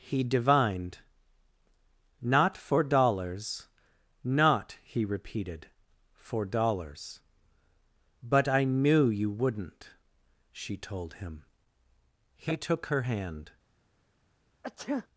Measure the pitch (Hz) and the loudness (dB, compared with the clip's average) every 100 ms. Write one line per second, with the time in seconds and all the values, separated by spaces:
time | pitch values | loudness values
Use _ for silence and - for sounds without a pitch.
0 | - 135 123 127 123 143 113 92 90 - | -4 -2 0 2 4 4 4 0 -8 -12
1 | _ _ _ _ _ _ _ _ _ _ | _ _ _ _ _ _ _ _ _ _
2 | _ _ 120 135 180 - - 143 143 139 | _ _ 2 4 4 0 0 0 4 4
3 | 127 98 90 92 104 - - _ _ _ | 4 2 -4 -6 -10 -12 -14 _ _ _
4 | _ _ 127 139 156 120 - - - 120 | _ _ -2 4 4 4 -2 -20 -8 -4
5 | 104 101 - 113 92 80 - _ _ _ | -2 -4 -4 -6 -6 -10 -16 _ _ _
6 | _ _ - 113 98 110 113 98 78 73 | _ _ -6 -4 -2 0 0 0 -6 -12
7 | - - _ _ _ _ _ _ _ _ | -16 -18 _ _ _ _ _ _ _ _
8 | _ _ 120 135 135 135 135 131 143 156 | _ _ 2 2 4 2 2 2 4 6
9 | 131 104 104 104 131 107 87 _ - - | 4 2 -2 0 -2 -2 -10 _ -20 -20
10 | _ _ _ _ _ - - 98 - 95 | _ _ _ _ _ -16 -10 -10 -8 -8
11 | 85 - 90 78 _ _ _ _ _ _ | -8 -10 -12 -12 _ _ _ _ _ _
12 | _ _ _ _ - 160 - 165 - 143 | _ _ _ _ -6 -6 -2 -4 0 -2
13 | 123 107 92 78 76 _ _ _ _ _ | -2 -4 -4 -8 -14 _ _ _ _ _
14 | _ _ _ _ _ _ - - - 277 | _ _ _ _ _ _ -18 -14 -6 -6
15 | - | -6